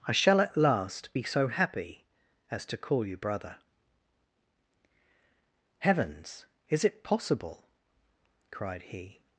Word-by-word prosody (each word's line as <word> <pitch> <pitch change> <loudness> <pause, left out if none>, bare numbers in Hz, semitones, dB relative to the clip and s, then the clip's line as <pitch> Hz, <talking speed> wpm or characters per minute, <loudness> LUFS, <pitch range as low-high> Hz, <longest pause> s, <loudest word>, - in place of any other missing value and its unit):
I - - +1
shall 195 +1 +7
at 200 - -1
last 120 -12 +2
be 130 -3 -3
so 135 +2 +1
happy 120 - -2 0.5
as - - -6
to - - -6
call 130 -8 -1
you 95 -1 -8
brother.' 105 0 -6 2.2
'Heavens! 75 +2 0 0.2
is 155 0 +1
it 210 0 +1
possible?' 210 0 -2 0.8
cried 90 -3 -8
he. 95 +1 -14
120 Hz, 115 wpm, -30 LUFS, 95-155 Hz, 2.2 s, shall